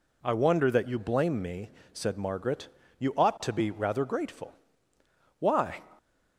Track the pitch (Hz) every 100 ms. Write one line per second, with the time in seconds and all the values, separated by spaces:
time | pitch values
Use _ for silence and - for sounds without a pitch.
0 | _ _ 127 113 147 170 135 120 117 120
1 | 104 123 170 127 90 90 107 - - -
2 | 107 98 98 95 113 139 - _ _ _
3 | 131 - 185 - - 113 107 101 104 110
4 | 135 254 311 - - - _ _ _ _
5 | _ _ _ _ 180 302 113 - - -
6 | _ _ _